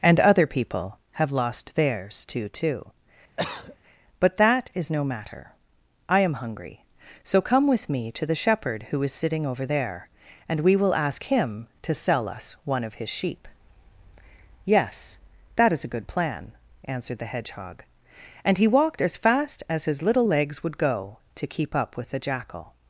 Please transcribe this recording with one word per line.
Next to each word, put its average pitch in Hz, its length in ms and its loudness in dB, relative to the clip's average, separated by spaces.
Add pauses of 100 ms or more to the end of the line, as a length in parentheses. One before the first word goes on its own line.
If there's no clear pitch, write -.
And 170 180 8
other 185 280 6
people 98 500 -4 (160)
have 147 180 0
lost 120 440 -4
theirs 113 500 -2
too 107 240 -6
too; - 420 -4 (1300)
but 185 180 2
that 233 380 4
is 170 160 -4
no 147 140 0
matter! 117 480 -10 (560)
I 185 100 4
am 180 160 2
hungry, 113 460 -10 (420)
so - 180 4
come 269 240 4
with 269 240 2
me 120 220 -2
to - 140 -4
the 156 100 0
shepherd 139 540 -2
who 143 140 -2
is 139 100 -2
sitting 156 340 -2
over 131 180 -4
there, 127 440 -4 (400)
and 160 100 0
we 185 160 6
will 196 180 2
ask 147 300 -2
him 120 440 0 (160)
to 160 100 -2
sell 131 340 2
us 101 380 -6
one 131 180 -2
of 110 120 -8
his 113 140 -8
sheep.' - 380 -4 (1160)
'Yes, - 520 2 (380)
that 233 160 4
is 156 140 -2
a 117 80 -8
good 113 160 -6
plan,' 110 480 -6 (300)
answered 127 340 -6
the 117 60 -6
hedgehog. 101 580 -10 (600)
And 190 140 4
he 214 80 6
walked 285 340 4
as - 160 0
fast 269 540 0
as 160 160 2
his 147 160 -2
little 233 260 2
legs 147 380 0
would 147 140 -6
go 110 400 -2 (160)
to - 120 -4
keep - 300 -4
up 127 220 -2
with 120 140 -8
the 135 80 -4
jackal. 120 560 -8 (140)